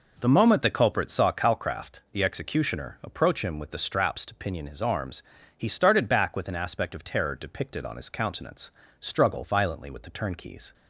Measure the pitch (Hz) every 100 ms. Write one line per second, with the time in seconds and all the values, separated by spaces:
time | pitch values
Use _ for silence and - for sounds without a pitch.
0 | _ - 120 151 226 214 110 - 113 -
1 | 82 - 98 - 117 113 - 57 - -
2 | _ 101 95 - - 156 151 85 64 -
3 | - - 170 - 92 76 76 80 - 98
4 | 92 - - - 101 87 71 71 117 90
5 | 65 - _ - - _ 113 - 180 214
6 | 117 117 92 - 90 87 90 - 90 80
7 | - 113 78 67 71 - - 82 60 58
8 | - - 98 - - - - _ - _
9 | - - 120 62 64 101 95 71 69 62
10 | - - 104 87 - 50 - _